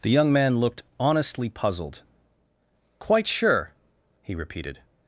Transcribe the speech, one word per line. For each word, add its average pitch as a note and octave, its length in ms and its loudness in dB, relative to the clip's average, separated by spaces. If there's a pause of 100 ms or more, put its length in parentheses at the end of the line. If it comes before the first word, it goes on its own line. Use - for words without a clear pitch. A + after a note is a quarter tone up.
The A2+ 80 -2
young C#3+ 240 4
man C3+ 240 2
looked A#2+ 240 -2 (180)
honestly C#3 480 0
puzzled." F2 540 -6 (1000)
Quite A3 260 2
sure" A#2+ 460 0 (500)
he G2+ 100 -10
repeated. D#2 460 -8 (280)